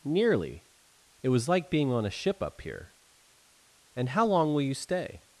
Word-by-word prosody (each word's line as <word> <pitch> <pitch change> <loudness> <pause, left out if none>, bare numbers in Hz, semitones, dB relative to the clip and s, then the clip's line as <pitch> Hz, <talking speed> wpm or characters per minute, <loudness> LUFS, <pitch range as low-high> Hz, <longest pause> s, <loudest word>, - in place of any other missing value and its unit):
"Nearly. 200 +10 +1 0.6
It 130 - 0
was 125 +1 +2
like 180 0 +2
being 150 -5 +2
on 115 -3 0
a - - -2
ship 195 - -3
up - - -6
here." - - -13 1.0
"And 125 0 -2
how 220 - +3
long 165 -8 +3
will 145 - +2
you 135 -1 -1
stay?" 175 +7 -5
150 Hz, 180 wpm, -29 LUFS, 130-185 Hz, 1.0 s, how